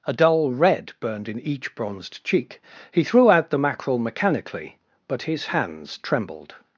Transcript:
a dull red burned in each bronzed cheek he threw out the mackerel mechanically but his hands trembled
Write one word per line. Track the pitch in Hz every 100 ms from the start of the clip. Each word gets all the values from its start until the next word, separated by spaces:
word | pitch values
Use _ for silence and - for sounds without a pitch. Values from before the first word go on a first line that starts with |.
a | -
dull | 123 165 160 147
red | 123 180 160 - -
burned | 113 107 104
in | 110
each | 147 139 -
bronzed | - 107 98 - -
cheek | - 185 - - _ - -
he | 180
threw | 147 247 240
out | 175 -
the | 143
mackerel | 143 - - 123
mechanically | 113 - 196 131 - 87 73 _ _ _ -
but | 127
his | - 160 -
hands | 170 98 78 76 -
trembled | - 131 92 78 76 - _